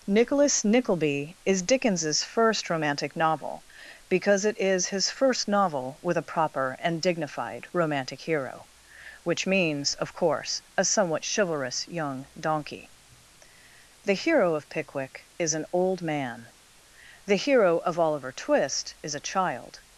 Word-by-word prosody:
Nicholas 245 +6 +4
Nickleby 175 - +1
is 195 -1 +3
Dickens's 180 - +2
first 225 -5 +1
romantic 150 -2 -1
novel 160 -3 -1 0.5
because 195 +3 +3
it 210 - +1
is 190 -2 +2
his 195 -2 +1
first 255 -4 +2
novel 155 -10 0
with 175 -1 -1
a 165 - +1
proper 145 -5 -2
and 165 -2 -2
dignified 160 -8 -3
romantic 140 -6 -1
hero; 150 -6 -4 0.6
which 170 +1 -1
means, 160 -7 +2
of - - -6
course, - - -1 0.2
a 195 - +4
somewhat 175 -6 +2
chivalrous 150 - -1
young 140 -5 -6
donkey. 155 -3 -4 1.1
The 200 - +3
hero 195 - +3
of 150 -2 -6
Pickwick 140 -4 -8
is 170 -3 +2
an 155 -1 -4
old 185 +1 0
man. 135 -8 -5 0.8
The 205 0 +4
hero 190 -8 +4
of 175 -1 -2
Oliver 150 -5 0
Twist 290 - 0
is - - -5
a - - -7
child. - - -3
170 Hz, 135 wpm, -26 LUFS, 150-195 Hz, 1.1 s, Nicholas